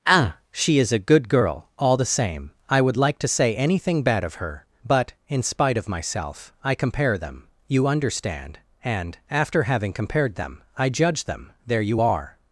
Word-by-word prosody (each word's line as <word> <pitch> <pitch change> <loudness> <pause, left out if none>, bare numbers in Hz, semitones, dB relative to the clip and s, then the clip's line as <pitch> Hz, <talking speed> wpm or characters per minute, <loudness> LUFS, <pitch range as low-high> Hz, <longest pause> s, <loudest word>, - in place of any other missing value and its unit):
Ah! - - +6
she 160 -5 +3
is 125 -4 +2
a 115 - +3
good 125 +4 +4
girl, - - +1
all 130 -2 +4
the 130 -1 0
same. 80 - -1 0.2
I 135 0 +4
would 130 -2 +2
like 140 +2 +2
to 140 - -1
say 115 0 +2
anything 165 +3 +1
bad 115 -8 +2
of 85 - -7
her; 75 -3 -9 0.2
but, 130 -4 +2
in 135 -4 -1
spite 130 -2 +1
of 110 - -5
myself, 85 -5 -6
I 135 0 +1
compare 130 -3 0
them, 70 -7 -13 0.2
you 135 0 +2
understand 140 -3 -3 0.2
and, 85 -2 -4
after 155 +2 +1
having 110 -7 -1
compared 110 - -2
them, - - -9
I 130 0 +1
judge 160 +4 +1
them - - -9
there 115 -2 0
you 115 +2 0
are!" 90 -11 0
130 Hz, 185 wpm, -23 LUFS, 105-140 Hz, 0.2 s, Ah